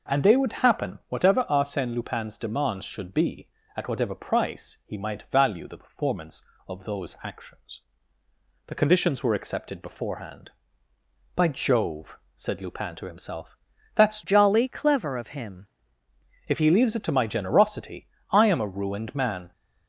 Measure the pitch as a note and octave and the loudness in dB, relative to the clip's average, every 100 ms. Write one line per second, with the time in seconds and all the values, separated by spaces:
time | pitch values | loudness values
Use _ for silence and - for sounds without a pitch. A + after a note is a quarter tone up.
0 | - C#3+ F#3 C4 C4+ - B3 - F#2+ F#2+ | 0 4 6 6 4 2 2 2 -4 -8
1 | _ B2 F#3 G#3 - C#3+ C#3 - B2 A#2+ | _ 2 4 4 2 0 2 -2 -2 -2
2 | A#2 A#2+ A2 - G#2+ B2 C#3 F#2+ - - | -2 -4 -4 -6 -4 0 -2 -2 -8 -8
3 | F#2 D3+ D#3+ D2 - _ _ - A#2 A#2 | -2 0 0 -2 -18 _ _ -8 -6 -2
4 | A2+ - - A#3 C#3 E2 - - _ G2+ | -2 -4 0 0 0 -6 -10 -12 _ -6
5 | G#2+ G#2 - C3+ C3+ F2 D#2+ E2+ - - | -6 -6 0 2 2 0 -10 -14 -16 -4
6 | C#3+ G2+ D#2+ - _ _ - F#2 A2+ G2+ | -2 -2 -6 -12 _ _ -12 -10 -6 -6
7 | F2 - A2+ - - - - - _ _ | -6 -8 -10 -12 -20 -20 -18 -18 _ _
8 | _ _ _ _ _ _ - C3 C#3+ - | _ _ _ _ _ _ -12 0 4 4
9 | E3+ C#3 B2 G#2 - G2 - F2+ F2 - | 2 0 0 0 -2 -6 -6 -12 -12 -8
10 | A2 F#2 F2 D#2 - _ _ _ _ _ | -6 -6 -10 -14 -20 _ _ _ _ _
11 | _ _ _ - F3 C3+ - A#2+ F#2+ D#2 | _ _ _ 0 2 2 2 2 2 -4
12 | - - _ - - F#2 F#2 - G2 E2+ | -12 -20 _ -8 -6 -4 -6 -6 -8 -6
13 | F#2 E2+ - E2+ - _ _ _ _ - | -10 -10 -8 -8 -10 _ _ _ _ 2
14 | G#3+ - - G#3 G3+ G#3+ B3+ - D4 C#4 | 2 2 2 4 6 4 0 0 2 2
15 | D#3 B2+ A#2+ C#3 A2 F#2 G2 _ _ _ | 0 -6 -6 -8 -8 -10 -18 _ _ _
16 | _ _ _ _ - - D#3 F#3 B3 G#3+ | _ _ _ _ -6 2 4 4 4 0
17 | - C3+ A2+ A2 F#2+ D3 G#3 - - F2 | 0 0 0 -2 2 4 4 0 -10 -14
18 | _ _ _ G3 A3 D3+ G#2 F#2+ G2 G2+ | _ _ _ 4 4 2 0 -2 -4 -4
19 | A2+ C#3 B2+ F#2 F2+ _ _ _ | -4 -2 -2 -4 -10 _ _ _